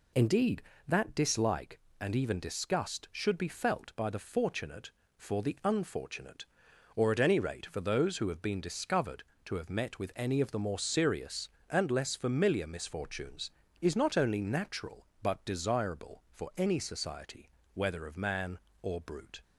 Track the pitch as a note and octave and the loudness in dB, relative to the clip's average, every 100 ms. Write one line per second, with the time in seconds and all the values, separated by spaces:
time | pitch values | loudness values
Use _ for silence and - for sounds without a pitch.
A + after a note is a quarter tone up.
0 | _ C3 A#2 G3 B3+ - - - - F3+ | _ 4 6 6 4 0 -6 -18 2 2
1 | A3+ - D3+ - A2 E2 - - - _ | 2 2 2 4 4 2 -4 -18 -20 _
2 | G2+ A#2+ B2+ F#2 E2 - - F3+ - - | -2 0 0 0 -2 -6 0 0 0 -8
3 | - - - F3+ F3+ - A#3+ G#2+ - - | -10 -2 0 0 -2 0 0 0 -4 -2
4 | A2 G#2 - A#3+ A3+ - D#2+ E2 - _ | -2 -2 -2 0 0 -2 -8 -10 -14 _
5 | _ _ - G2+ A#2 - G3 G#3+ F3+ - | _ _ -2 0 0 0 0 0 0 -6
6 | B1+ - C2 - - _ - - - - | -6 -10 -12 -16 -18 _ -20 -20 -8 2
7 | A2 A2 C#3+ F#3+ F2+ D2 - - F#2 A2+ | 4 6 6 4 2 -4 -6 -4 2 4
8 | F3 F3+ G2+ E2 G#2+ G2 F2 - - F#3+ | 2 2 -2 0 -2 -2 -4 -8 0 0
9 | A2+ C2 - _ - F#2+ E2 G2 A#2+ - | 0 -8 -16 _ -6 -4 -2 -2 -2 -4
10 | F#2+ - B2 C3+ C3+ A2 G#2 G2 - - | -8 -2 0 2 2 0 -2 -2 0 2
11 | D#3+ E2 B1 - - _ _ E3+ F3+ B2+ | 2 2 -4 -8 -10 _ _ 2 4 2
12 | C#3 - B2+ C3 G3+ A#2+ D#2 E2+ - - | 0 -2 0 4 4 2 -2 -8 -6 -6
13 | - - C2+ - - _ _ _ F3 F#3 | -6 -8 -10 -10 -12 _ _ _ 0 2
14 | D4+ F#3 B2 G#2 G2 C#3+ G#3 - - - | 2 4 2 2 0 0 -2 -8 -10 -12
15 | - _ G#2 F#2+ - F#2 F2+ B2 G#2 D#2+ | -20 _ 0 0 -2 -2 2 2 0 -4
16 | - - _ - - - F#3+ E3+ - - | -10 -16 _ -10 -8 0 2 2 -2 -6
17 | - D2 C2+ - - _ _ F#2+ G2 F2 | -6 -8 -12 -16 -20 _ _ 0 0 0
18 | D#2 D#2+ G2+ F#2+ F#2 F2+ _ _ G2 E2+ | -6 -4 -2 0 -2 -6 _ _ -4 -4
19 | E2 C#2+ - - _ | -6 -10 -10 -18 _